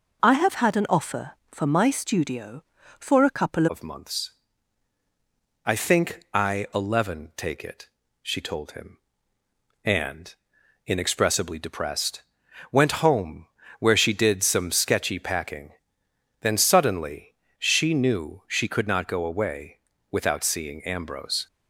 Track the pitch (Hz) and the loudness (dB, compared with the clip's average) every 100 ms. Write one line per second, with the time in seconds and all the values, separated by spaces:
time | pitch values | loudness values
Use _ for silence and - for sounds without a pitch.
0 | _ _ 214 269 381 - 233 208 208 180 | _ _ 4 6 2 2 2 2 2 0
1 | - 123 135 - _ - 147 160 247 269 | 0 -10 -10 -16 _ -4 2 4 4 0
2 | - 190 143 123 107 127 _ _ - - | -2 0 0 -4 -10 -16 _ _ -20 -20
3 | - 262 277 - 180 - 160 - 80 69 | 2 4 4 2 -2 2 0 0 -10 -14
4 | - - - _ _ _ _ _ _ _ | -8 -8 -8 _ _ _ _ _ _ _
5 | _ _ _ _ _ _ - 113 - 170 | _ _ _ _ _ _ -2 -2 4 4
6 | 170 - _ 101 101 101 104 104 101 113 | 4 -6 _ 0 0 -2 -2 -2 0 0
7 | 104 78 80 - 90 71 - - - _ | 0 -6 -10 -8 -6 -6 -12 -16 -20 _
8 | _ _ - - - 78 76 - - - | _ _ -8 -6 -6 -10 -10 -16 -16 -20
9 | _ _ _ _ _ _ _ _ - 95 | _ _ _ _ _ _ _ _ 0 0
10 | 69 78 85 - _ _ _ _ - 92 | -2 -8 -18 -20 _ _ _ _ -4 -2
11 | 90 - 92 - 85 80 82 - 78 71 | -2 2 2 2 -4 -8 -10 -8 -6 -4
12 | - - _ _ _ - - 127 151 - | -6 -8 _ _ _ -20 0 2 2 4
13 | 160 123 85 82 - _ - - 113 107 | 2 2 -2 -12 -20 _ -20 0 4 4
14 | - 101 110 95 - 101 90 - - 107 | 2 4 2 2 0 0 0 -2 2 0
15 | - 92 - 90 82 76 73 _ _ _ | 0 -6 -4 -6 -6 -12 -14 _ _ _
16 | _ _ _ _ 110 107 - 185 139 92 | _ _ _ _ -2 2 4 6 4 -2
17 | 76 73 - _ _ _ - - 160 156 | -6 -10 -16 _ _ _ 0 2 2 2
18 | 127 101 78 87 _ - 113 - 107 92 | 2 0 -4 -14 _ -4 -2 -2 0 0
19 | 90 92 85 85 101 71 73 _ _ _ | 0 -4 -2 -2 -2 -4 -12 _ _ _
20 | _ 98 - 73 - 87 76 76 85 90 | _ -2 0 0 -2 -4 -6 -10 -6 -6
21 | 78 69 - - - _ | -6 -10 -6 -6 -6 _